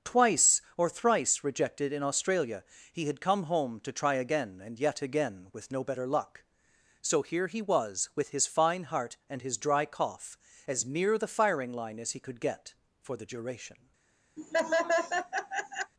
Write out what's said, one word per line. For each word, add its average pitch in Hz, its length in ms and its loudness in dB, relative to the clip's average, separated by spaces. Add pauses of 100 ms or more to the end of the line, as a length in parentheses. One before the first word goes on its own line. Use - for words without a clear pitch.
Twice 220 580 6 (160)
or 170 120 2
thrice 202 540 2
rejected 143 500 -2
in 143 100 -4
Australia, 139 600 0 (280)
he 165 140 -6
had 143 160 -4
come 190 220 2
home 143 380 -2
to 139 100 -8
try 143 240 0
again 127 460 -2
and 113 180 -12
yet 143 220 0
again 127 520 -4
with - 180 -12
no 131 120 -4
better 127 240 -4
luck; 135 360 -2 (580)
so 151 200 2
here 175 260 -2
he 220 140 -6
was, 127 540 0
with 147 140 0
his 139 180 0
fine 165 380 2
heart 131 320 -4 (120)
and 131 120 -8
his 127 160 -4
dry 147 280 2
cough, - 520 -6 (300)
as 120 180 -2
near 185 340 0
the 214 80 -2
firing 156 460 0
line 113 260 -8
as 113 140 -8
he 135 60 -10
could 123 220 -12
get - 340 -4 (260)
'for 127 160 -8
the 104 100 -12
duration.' 120 600 -12 (2000)